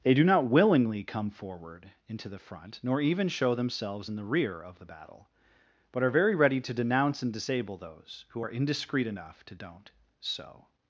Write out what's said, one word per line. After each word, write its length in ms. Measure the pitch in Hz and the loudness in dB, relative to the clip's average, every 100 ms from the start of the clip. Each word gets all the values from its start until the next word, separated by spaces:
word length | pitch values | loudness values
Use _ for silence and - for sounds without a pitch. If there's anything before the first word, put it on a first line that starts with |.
They 100 | 127 | 6
do 100 | 131 | 6
not 260 | 175 185 127 | 8 6 6
willingly 540 | 139 208 156 117 104 | 6 6 6 4 -2
come 260 | 95 113 104 | -6 -6 -6
forward 600 | 101 98 90 82 85 95 _ - | -8 -14 -12 -14 -18 -20 _ -12
into 200 | 107 104 | -10 -10
the 120 | 98 | -14
front 400 | - 87 90 - | -16 -16 -16 -8
nor 200 | 123 135 | -2 0
even 260 | 147 175 185 | 2 0 -2
show 260 | - 127 | 0 0
themselves 560 | 120 123 - 104 101 101 | 2 -2 -4 -8 -8 -8
in 80 | 104 | -8
the 80 | |
rear 380 | 104 156 117 85 | -2 -2 -2 -6
of 180 | 90 90 | -14 -18
the 60 | 87 | -20
battle, 420 | 80 76 - _ _ _ _ _ _ _ | -18 -18 -20 _ _ _ _ _ _ _
but 120 | 127 | 0
are 60 | 127 | 2
very 260 | 139 202 185 | 4 2 4
ready 240 | 143 135 | 4 4
to 120 | 127 | -4
denounce 480 | 123 120 127 143 143 | -2 2 2 2 0
and 120 | 127 | -6
disable 420 | 110 - 131 104 95 | -6 -4 -4 -4 -10
those 500 | 85 80 - - - | -14 -16 -20 -20 -14
who 120 | 117 | -10
are 120 | 117 | -8
indiscreet 560 | 120 143 143 - 139 113 | -4 -2 -2 -2 -2 -2
enough 380 | 98 82 - - | -6 -12 -16 -20
to 80 | |
don't 380 | 90 92 87 104 _ _ _ | -16 -16 -16 -20 _ _ _
so. 460 | - - - - _ _ | -10 -10 -12 -20 _ _